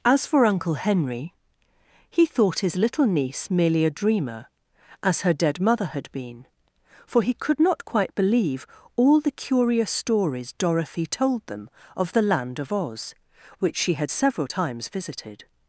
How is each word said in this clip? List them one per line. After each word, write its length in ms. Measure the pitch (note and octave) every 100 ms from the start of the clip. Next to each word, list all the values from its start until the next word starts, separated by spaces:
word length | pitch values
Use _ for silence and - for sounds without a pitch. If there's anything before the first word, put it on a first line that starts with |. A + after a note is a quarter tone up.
As 220 | A#3+ C4+
for 220 | - D4 A#3
Uncle 260 | F#3+ F3
Henry, 640 | C#3 G#3 G3 C3+ A#2+ D#3 _ _ _ _ _ _ _ _
he 160 | -
thought 340 | E4+ - G3 -
his 160 | F#3
little 300 | F3 A#3 -
niece 460 | B3+ E3+ C3 - -
merely 340 | F3 E3+ D#3+
a 60 | D#3
dreamer, 560 | D3+ G#3 G#3+ B2+ A2+ - _ _ _ _ -
as 180 | F#3+ -
her 140 | F#3
dead 260 | D3 D#3+ D3
mother 260 | G3 A#3 E3+
had 220 | D3 -
been, 340 | C#3 B2 A#2+ - _ _ _ _ - _
for 160 | A#3+
he 120 | G3+
could 260 | - - D4
not 240 | E4+ -
quite 320 | - A3 - -
believe 500 | F#3+ A#3+ F3+ C3 - - - -
all 240 | B3+ D4+
the 120 | D4+
curious 600 | - - B3+ A#3+ A#3 A3
stories 600 | - - A3 F3+ B2+ B2
Dorothy 520 | - F3+ E3 D#3 - D#3+
told 400 | - C4+ B3 -
them 220 | - - _ - -
of 160 | F3+
the 80 | A#3
Land 380 | G#3 D#3+ B2 B2+
of 120 | C#3
Oz, 420 | G#3 D3 A2 - - _ _ - -
which 160 | F3 -
she 180 | -
had 160 | C#3+ D3+
several 400 | - C4+ G#3
times 440 | C3+ - D#3+ A#2 -
visited. 560 | F#3+ - - A2 G#2 - _